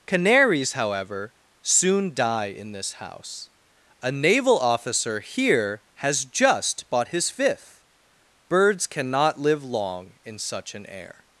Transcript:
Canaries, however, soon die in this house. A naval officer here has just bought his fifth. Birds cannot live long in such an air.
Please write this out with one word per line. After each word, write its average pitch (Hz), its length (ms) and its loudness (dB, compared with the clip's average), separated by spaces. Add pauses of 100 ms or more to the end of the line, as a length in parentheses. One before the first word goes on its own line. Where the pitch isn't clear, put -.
Canaries, 190 640 4
however, 101 600 -4 (280)
soon 190 520 2
die 113 340 0
in 101 240 -10
this 98 220 -8
house. - 560 -14 (520)
A 127 100 -2
naval 208 460 4
officer 120 640 0
here 113 640 0 (120)
has 139 300 -2
just 143 640 0
bought 120 200 0
his 170 200 -2
fifth. - 540 -4 (680)
Birds 190 380 2
cannot 139 520 0
live 147 240 2
long 98 500 -4 (100)
in 107 160 -14
such - 360 -10
an 104 120 -14
air. 90 380 -16 (160)